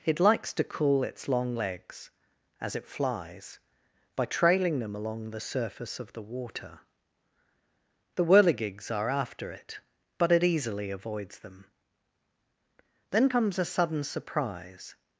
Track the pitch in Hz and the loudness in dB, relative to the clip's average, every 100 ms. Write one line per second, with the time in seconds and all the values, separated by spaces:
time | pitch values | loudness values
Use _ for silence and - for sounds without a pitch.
0 | - 151 190 220 - - - - 147 139 | 0 4 6 4 -2 -2 -2 0 2 2
1 | 117 - - 123 123 117 101 92 - - | 0 -4 0 0 0 0 -2 -4 -12 -20
2 | - _ _ _ _ _ 113 120 - - | -20 _ _ _ _ _ -6 -6 -8 -4
3 | 135 107 82 92 - - _ _ _ _ | -2 -2 -8 -14 -16 -20 _ _ _ _
4 | _ - 123 - 170 190 180 143 110 104 | _ -4 -4 2 4 4 2 0 -4 -4
5 | 110 110 110 110 - 135 113 - 120 - | -6 -6 -8 -8 -4 -2 -4 -6 -12 -10
6 | 110 117 104 123 120 - 90 82 _ _ | -10 -10 -8 -8 -8 -10 -14 -16 _ _
7 | _ _ _ _ _ _ _ _ _ _ | _ _ _ _ _ _ _ _ _ _
8 | _ - 170 196 185 117 107 98 - 110 | _ -2 8 8 8 2 -4 -6 -6 -2
9 | 113 139 127 - 95 92 - - _ _ | 0 0 -4 -6 -10 -10 -14 -18 _ _
10 | _ _ 170 170 175 160 120 101 101 98 | _ _ 4 4 4 2 -2 -4 -4 -6
11 | 113 107 95 - 101 95 - _ _ _ | -6 -6 -6 -12 -16 -18 -20 _ _ _
12 | _ _ _ _ _ _ _ _ _ _ | _ _ _ _ _ _ _ _ _ _
13 | _ 208 262 247 214 185 170 - 165 156 | _ 2 4 4 2 0 -2 0 2 0
14 | 143 147 - 160 120 90 90 92 - - | -2 -6 -4 -2 -2 -4 -10 -16 -18 -20
15 | _ | _